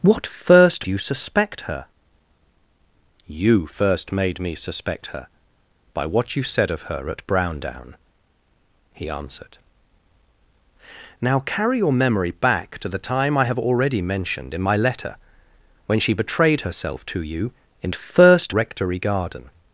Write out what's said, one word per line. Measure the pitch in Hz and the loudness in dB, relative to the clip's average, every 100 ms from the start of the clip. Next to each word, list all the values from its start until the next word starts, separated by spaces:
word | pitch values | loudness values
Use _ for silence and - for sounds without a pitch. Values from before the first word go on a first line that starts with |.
"What | 185 220 | 4 4
first | - - - 180 180 - - | -2 -10 8 8 8 4 -4
you | - | -4
suspect | - 139 - 208 208 - | -4 -6 -2 -2 -2 -6
her?" | - 71 - _ _ _ _ _ _ _ _ _ _ _ _ _ - | -8 -8 -10 _ _ _ _ _ _ _ _ _ _ _ _ _ -16
"You | 78 104 113 78 | 0 4 4 2
first | - 101 90 - | 0 0 0 -2
made | 98 95 87 | -2 -2 -2
me | 90 | -6
suspect | 80 - - - 82 - | -6 -8 -6 -6 -8 -10
her, | 69 65 _ _ _ _ _ _ | -12 -14 _ _ _ _ _ _
by | - 78 | -6 -2
what | 104 120 | -2 -2
you | 143 | -4
said | 127 - 98 | -2 0 0
of | 82 - | -2 -6
her | 73 69 | -8 -6
at | - - | -10 -2
Browndown," | 95 87 76 65 62 62 - _ _ _ _ _ _ _ _ _ | 0 0 -4 -8 -10 -18 -20 _ _ _ _ _ _ _ _ _
he | - 80 | -10 -8
answered. | 73 71 - - - _ _ _ _ _ _ _ _ _ _ _ _ - - - _ | -6 -8 -12 -14 -20 _ _ _ _ _ _ _ _ _ _ _ _ -20 -20 -20 _
"Now | 123 135 | 0 0
carry | 139 - 220 262 | -2 -2 0 2
your | 180 | 2
memory | 127 131 104 87 | 2 2 2 0
back | - 127 95 92 - | 0 0 0 -4 -10
to | 95 | -8
the | 92 | -8
time | - 131 139 143 | -4 -2 0 2
I | |
have | 123 127 | 0 0
already | 117 123 139 113 | 0 0 0 0
mentioned | 87 98 90 - 65 | -2 -2 -4 -8 -6
in | 85 | -2
my | 95 104 | 0 2
letter | 117 - - - _ - _ _ _ _ | 2 -2 -10 -12 _ -20 _ _ _ _
when | - 110 | -2 0
she | - | 2
betrayed | 104 110 - 160 151 | -2 -2 2 2 2
herself | - - 78 67 - | -2 -6 -6 -8 -8
to | 90 | -8
you | 80 82 113 _ _ _ | -6 -6 -6 _ _ _
in | 90 | -8
first | - - - 180 180 - | -8 -2 6 8 8 2
rectory | 101 113 - 92 92 | -2 -2 -4 -4 -2
garden. | 104 98 85 62 67 _ _ | -2 -2 -4 -8 -18 _ _